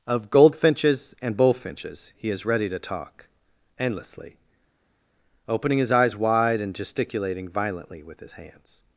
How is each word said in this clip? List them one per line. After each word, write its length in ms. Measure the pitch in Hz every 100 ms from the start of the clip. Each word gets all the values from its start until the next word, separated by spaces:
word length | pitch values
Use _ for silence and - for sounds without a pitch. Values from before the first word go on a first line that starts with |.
| -
Of 240 | 120 107
goldfinches 800 | 139 151 - 165 147 151 135 - -
and 160 | 123 104
bullfinches 760 | 131 123 - 76 - - - _
he 140 | 110
is 140 | 98
ready 220 | 104 113 104
to 100 | 90
talk 480 | - 90 69 - - _ _ _ _ -
endlessly, 600 | 127 101 - - - _ _ _ _ _ _ _ _ _ _ _ -
opening 320 | 113 143 139
his 120 | 123
eyes 240 | 123 123
wide 460 | 104 110 113 117 117
and 140 | 101
gesticulating 760 | 92 101 - 117 110 98 92 92
violently 540 | 95 104 90 78 85
with 160 | 78 80
his 140 | 82
hands. 500 | - 80 - - - _